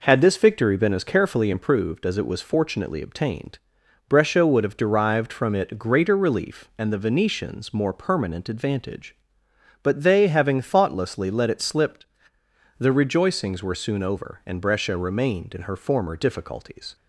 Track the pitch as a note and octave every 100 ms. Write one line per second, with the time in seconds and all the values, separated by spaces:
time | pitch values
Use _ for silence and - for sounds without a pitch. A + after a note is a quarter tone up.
0 | - C3+ F3 - A3 G#3+ A2+ G2 G#2+ F#2+
1 | - F#3 G3 A#2+ G#2+ F#2 - C3 F2 -
2 | F#2 F#2+ A#1+ F#2 - D#3+ D#3 - F2 D2+
3 | - - D3 E2+ - - _ _ _ _
4 | _ C#3+ D#3 F3+ E3 B2+ G#2 - G#2+ G#2+
5 | G#2+ A2 A2 - A2+ G2+ F#2 G#2+ A2+ C3
6 | F3 G3 F#3 G#2+ - - - - G#2+ G#2
7 | A2 C3+ G#3+ - - - A2 G#2+ G2+ -
8 | - F#3 F#2+ E2 - A2+ C#3 C3+ - -
9 | - _ _ _ _ _ _ _ C#3+ C#3+
10 | E3 G3 G#3 D#3 C#3+ C3+ - F#3+ G3 D#2+
11 | F2+ - F#2+ A2 A#2 A2 - D3+ D#3 -
12 | _ _ _ _ _ _ _ _ B2 C3
13 | C3+ E3 F#3 F3+ G2+ F2+ F#2+ F2+ - G2+
14 | F#2+ F#2+ - - - F2+ G2+ G#2+ - F2+
15 | F2+ G2+ C3+ F#2+ F#2+ F2+ F2+ F#2+ - C3+
16 | F2 D#2+ C3 - - A#1 - - - -